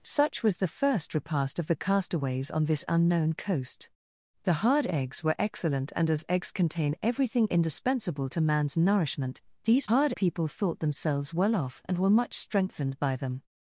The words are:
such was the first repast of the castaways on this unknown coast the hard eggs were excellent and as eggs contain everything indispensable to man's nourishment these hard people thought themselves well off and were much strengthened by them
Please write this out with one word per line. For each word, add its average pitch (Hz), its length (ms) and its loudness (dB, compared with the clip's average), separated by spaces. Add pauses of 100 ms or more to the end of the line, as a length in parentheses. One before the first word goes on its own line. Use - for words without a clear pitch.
such - 380 0
was 208 160 2
the 185 100 0
first 269 460 0
repast 143 460 -2
of 156 80 -6
the 165 80 2
castaways 139 760 -2
on 160 160 0
this 151 220 0
unknown 170 460 2
coast - 580 -4 (540)
the 160 160 2
hard 254 260 2
eggs 139 360 -4
were 156 140 2
excellent 139 560 -2
and 160 160 2
as 151 200 0
eggs 180 220 0
contain 156 500 0
everything 233 480 0
indispensable 165 800 0
to 175 100 -2
man's 151 380 2
nourishment 165 640 0 (240)
these 247 220 2
hard 269 260 2
people 170 340 0
thought 175 320 -2
themselves 147 560 -2
well 202 220 0
off 135 300 -6
and 175 120 -2
were 196 160 4
much 240 200 2
strengthened 156 680 -2
by 135 160 0
them 127 260 -4 (200)